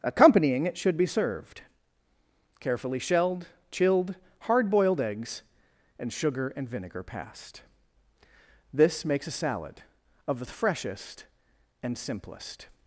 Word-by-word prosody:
Accompanying 150 - +7
it 175 -1 -3
should 180 -2 +1
be 180 - +4
served, 180 - -3 1.0
carefully 130 +1 -3
shelled, 175 +4 +1 0.2
chilled, 185 0 +2 0.3
hard 230 -2 +3
boiled 195 -3 +4
eggs, 110 +2 -5 0.6
and 120 -1 -6
sugar 135 -2 -2
and 135 -2 -6
vinegar 95 -8 -9
passed. - - -13 1.1
This 155 +3 +4
makes 140 -2 -1
a - - -6
salad - - -5 0.4
of 140 -4 -2
the 125 - -8
freshest 125 - -4 0.6
and 120 -1 -5
simplest. 110 -4 -10
155 Hz, 115 wpm, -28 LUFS, 125-180 Hz, 1.1 s, Accompanying